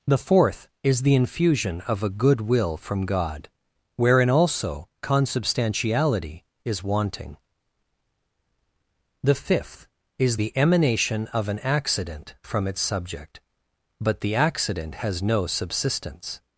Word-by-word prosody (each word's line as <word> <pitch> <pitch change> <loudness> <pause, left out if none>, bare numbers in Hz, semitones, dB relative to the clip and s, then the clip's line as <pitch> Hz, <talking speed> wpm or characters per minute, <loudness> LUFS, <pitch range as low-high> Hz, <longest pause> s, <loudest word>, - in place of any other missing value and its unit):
The 140 -1 +5
fourth 185 +5 +3
is 135 -3 +2
the 140 0 +5
infusion 125 - +1
of 105 0 -3
a 105 - -1
good 120 +6 +3
will 110 -7 +1
from 95 +2 -5
God; 85 -5 -4 0.5
wherein 125 +1 +5
also 130 - +1
consubstantiality 120 - 0 0.2
is 105 -6 -4
wanting. 100 0 -4 1.8
The 140 +1 +4
fifth - - -3 0.3
is 125 -4 +1
the 110 0 -3
emanation 130 -8 +3
of 110 -3 -2
an 105 +1 -3
accident 105 - -2
from 105 -2 -3
its 95 -1 -4
subject; 95 -3 -5 0.6
but 110 -1 -1
the 105 +1 -2
accident 100 - 0
has 95 -5 -3
no 105 -2 0
subsistence. - - -3
110 Hz, 120 wpm, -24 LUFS, 95-135 Hz, 1.8 s, The